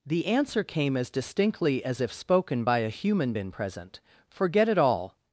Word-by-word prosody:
The 165 +3 -1
answer 235 +1 +1
came 145 -6 -1
as 125 -1 -3
distinctly 150 - 0
as 130 0 -3
if 120 - -1
spoken 175 -10 0
by 120 0 +3
a 110 -1 -2
human 155 - -1
been 100 -4 -5
present: 95 -2 -9 0.3
"Forget 205 +4 +2
it 225 - +2
all." - - +2
140 Hz, 180 wpm, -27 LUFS, 120-195 Hz, 0.3 s, by